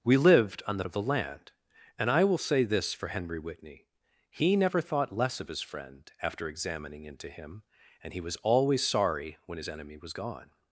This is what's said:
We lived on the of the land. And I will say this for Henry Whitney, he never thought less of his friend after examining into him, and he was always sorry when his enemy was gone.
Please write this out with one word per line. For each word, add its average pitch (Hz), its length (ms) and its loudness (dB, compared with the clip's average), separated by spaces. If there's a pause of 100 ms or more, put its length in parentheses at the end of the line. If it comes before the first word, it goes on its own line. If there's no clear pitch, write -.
We 123 140 6
lived 139 480 6
on 101 120 -2
the 95 80 -2
of 90 80 -6
the 101 100 -2
land. 104 500 -4 (440)
And 110 140 0
I 156 140 4
will 190 140 2
say 131 260 2
this 101 280 0
for - 160 -8
Henry 85 300 -6
Whitney, 78 480 -12 (460)
he 175 220 2
never 185 260 2
thought 143 340 -2
less 123 260 -2
of 80 80 -8
his 78 120 -8
friend 69 480 -14 (140)
after 85 240 -4
examining 78 580 -8
into 73 240 -14
him, 80 340 -14 (380)
and 82 120 -12
he 90 80 -6
was 85 160 -6
always 131 500 2
sorry 80 580 0
when 85 140 -8
his 78 100 -10
enemy 76 280 -12
was 80 160 -14
gone. 95 400 -8 (220)